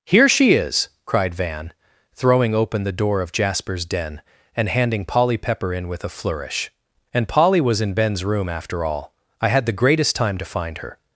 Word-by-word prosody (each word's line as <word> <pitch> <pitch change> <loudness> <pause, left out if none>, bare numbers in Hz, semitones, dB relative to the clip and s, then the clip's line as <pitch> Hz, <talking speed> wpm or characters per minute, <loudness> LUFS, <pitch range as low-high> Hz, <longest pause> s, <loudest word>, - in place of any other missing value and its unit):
"Here 220 +10 +7
she 270 -4 +7
is!" - - +1 0.2
cried 90 -3 0
Van, 85 -2 -6 0.4
throwing 125 -3 +3
open 110 -1 0
the 100 - -2
door 100 0 -1
of 90 -2 -7
Jasper's 95 -4 -2
den, 80 -4 -6 0.3
and 115 -2 0
handing 120 -5 0
Polly 120 +4 +2
Pepper 105 -5 -3
in 90 0 -6
with 90 -1 -8
a - - -5
flourish; - - -5 0.4
"and 120 -3 0
Polly 170 - +4
was 115 -6 +1
in 100 -3 -2
Ben's 105 -3 0
room 100 -3 -1
after 85 +1 -6
all; 75 -2 -5 0.3
I - - +2
had 135 -1 +2
the 115 - +1
greatest 145 +8 +3
time 105 -5 -1
to 95 - -6
find 85 -2 -6
her." - - -12
105 Hz, 195 wpm, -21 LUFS, 90-120 Hz, 0.4 s, Here